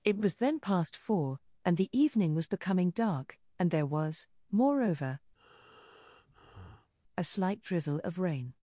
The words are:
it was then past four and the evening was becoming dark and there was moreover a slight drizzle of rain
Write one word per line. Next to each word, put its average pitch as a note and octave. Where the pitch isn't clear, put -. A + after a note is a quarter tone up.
it G#3
was G#3
then D4
past F#3
four C#3+
and F3
the F#3+
evening A3+
was D#3+
becoming F#3
dark F3
and F3
there D#3
was D#3
moreover G3+
a F3+
slight G3
drizzle D3+
of F3
rain C#3